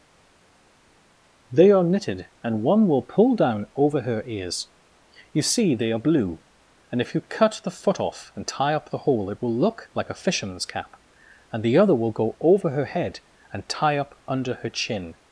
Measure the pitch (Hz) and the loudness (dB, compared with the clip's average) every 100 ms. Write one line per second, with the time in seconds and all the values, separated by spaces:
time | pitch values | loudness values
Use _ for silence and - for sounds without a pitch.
0 | _ _ _ _ _ _ _ _ _ _ | _ _ _ _ _ _ _ _ _ _
1 | _ _ _ _ _ 123 190 196 170 190 | _ _ _ _ _ 6 8 6 4 0
2 | - 92 - _ 120 110 120 208 208 135 | -2 -8 -10 _ -4 -2 2 4 4 2
3 | - - 240 233 147 107 101 - 147 143 | 0 2 4 4 0 0 -6 0 0 2
4 | 117 110 127 107 90 - - _ _ _ | -2 -4 -4 -8 -6 -8 -10 _ _ _
5 | _ - - 156 143 - 202 117 113 113 | _ -20 -6 -4 0 2 2 2 0 0
6 | 147 160 95 80 _ _ _ _ _ 247 | 2 2 0 -6 _ _ _ _ _ -4
7 | - 165 - - 220 - 190 - - 190 | -2 -4 -6 0 0 0 -12 -2 -2 -2
8 | 92 - - - - - 139 151 - - | -4 -8 -18 -12 -12 -2 0 -2 -4 -4
9 | - 120 95 101 120 117 196 - - 110 | 0 0 -2 -4 -2 0 0 -2 -8 -6
10 | - - - - 98 90 - 98 - - | -6 -4 -4 -4 -6 -8 -8 -8 -10 -20
11 | _ _ - - _ 117 113 139 160 127 | _ _ -20 -20 _ -4 2 4 4 4
12 | 113 107 110 - 156 196 175 135 135 180 | 0 0 -4 0 4 4 2 -4 -4 -4
13 | - - _ _ _ 104 - - 151 143 | -4 -8 _ _ _ -12 -8 -2 0 0
14 | 139 - - 131 127 120 120 - - 107 | -4 -12 -6 -4 -2 -4 -6 -6 -6 -6
15 | 85 - _ | -8 -16 _